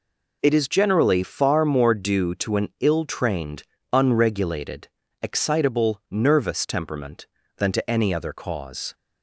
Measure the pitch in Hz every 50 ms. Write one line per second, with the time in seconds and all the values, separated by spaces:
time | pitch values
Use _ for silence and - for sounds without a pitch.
0 | _ _ _ _ _ _ _ _ - 147 147 156 139 - - 185 208 202 190 175
1 | 135 107 95 92 92 - - - 139 135 147 156 156 151 139 131 120 117 113 104
2 | 92 104 101 98 92 87 87 _ - 113 104 101 104 - _ _ 127 147 156 160
3 | 160 - - - 131 117 101 87 78 73 73 73 - _ _ _ _ _ - 131
4 | 135 131 120 113 117 113 107 101 98 85 82 76 73 - 73 71 - _ _ _
5 | _ _ _ _ - - - - - - 151 160 147 135 113 120 113 113 107 _
6 | _ _ 95 107 113 139 156 151 113 92 80 - - - - 90 82 - 78 76
7 | 71 71 - - - _ _ _ _ _ _ _ 104 98 92 - - - 117 113
8 | 113 98 90 82 78 78 - - - 92 82 76 69 67 65 - - - - _
9 | _ _ _ _